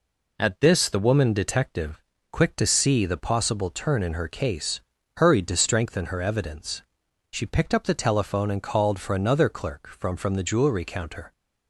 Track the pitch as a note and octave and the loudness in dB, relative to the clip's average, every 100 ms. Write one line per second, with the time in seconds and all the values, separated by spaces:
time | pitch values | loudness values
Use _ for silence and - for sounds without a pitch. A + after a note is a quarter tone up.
0 | _ _ _ _ G#2+ - D3+ F3+ - G#2 | _ _ _ _ -2 4 4 4 2 2
1 | G#2+ C#3+ B2+ G2+ F#2 B2+ C3+ - D#2 D2+ | 4 4 4 2 0 -2 -2 -4 -6 -8
2 | _ _ _ - E3+ - A2 - C#3 C3 | _ _ _ 0 0 2 0 2 2 2
3 | F#2 F2 - A2+ - G#2 F#2 - - C3 | 0 -2 -2 -2 -2 -2 -4 -4 -2 -2
4 | F2 D#2+ E2 - C3+ E2 - - _ _ | -2 -4 -6 -4 -4 -4 -6 -8 _ _
5 | _ - E3+ B2 F2 F2 - A2 A#2 - | _ 2 4 4 2 -2 2 0 0 -4
6 | E2+ F2+ F#2 A2 D#2+ D2+ - - _ _ | -6 -4 -2 -2 -6 -10 -10 -12 _ _
7 | _ _ _ - A#2 - D#3+ A3+ - E3 | _ _ _ -8 -2 0 2 0 0 0
8 | A#2+ G#2 G2 G2+ G#2 G2+ - A2 G#2 G2+ | 2 0 0 0 0 -2 -2 0 0 0
9 | - F#2+ G2+ C#3+ C#3 - E2+ D2+ - - | -2 0 2 2 2 0 -8 -10 -18 -6
10 | F#2+ F2+ G2+ F#2+ F2 A2 D3 G#2 E2 F#2+ | -6 -2 -2 -2 0 0 0 0 -4 -8
11 | E2+ - - _ _ _ | -8 -12 -16 _ _ _